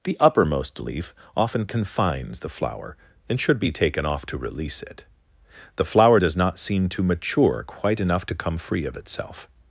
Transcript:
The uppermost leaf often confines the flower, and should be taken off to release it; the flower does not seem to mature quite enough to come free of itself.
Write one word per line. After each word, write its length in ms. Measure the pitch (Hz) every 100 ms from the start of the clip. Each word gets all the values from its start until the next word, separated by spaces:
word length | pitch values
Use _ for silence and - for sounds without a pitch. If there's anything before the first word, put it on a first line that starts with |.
The 140 | - 180
uppermost 600 | 151 - 82 69 65 -
leaf 340 | 60 65 - - - -
often 280 | 113 117
confines 760 | 104 117 104 - 95 69 57 -
the 100 | 71
flower, 480 | - 60 53 - - _ _ -
and 100 | 127
should 200 | - 127
be 120 | -
taken 340 | - 80 -
off 200 | 76 73 -
to 100 | 69
release 440 | 60 73 78 -
it; 240 | - - - _ _ _ _ - -
the 100 | -
flower 340 | - 107 113 110
does 200 | 87 80
not 220 | 92 -
seem 300 | - 98 90
to 140 | -
mature 640 | 90 85 - - 110 58
quite 340 | - - 101 110
enough 280 | 92 87 -
to 80 |
come 220 | 85 82 82
free 280 | - 98
of 120 | 71 62
itself. 520 | - - - - - _ _